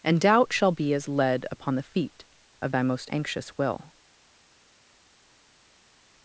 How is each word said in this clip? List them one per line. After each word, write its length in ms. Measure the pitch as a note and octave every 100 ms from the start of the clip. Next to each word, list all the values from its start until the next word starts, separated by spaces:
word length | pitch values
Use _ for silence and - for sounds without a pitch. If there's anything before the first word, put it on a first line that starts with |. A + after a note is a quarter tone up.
And 160 | D#3+ E3
doubt 320 | G3 A3+ B3+
shall 200 | - G3
be 220 | E3 D3
as 140 | C#3+ D3
lead 380 | C#3+ C3 B2+ -
upon 240 | - -
the 80 | C3
feet 420 | - - C3+ - - _ _ _
Of 100 | C3+
thy 120 | C3
most 280 | B2+ B2+ -
anxious 480 | D3 D3 - - -
will. 360 | C#3 G2 - _ _ _ _ _ _ _ _ _ _ _ _ _ _ _ _ _ _ _ _ _ _ _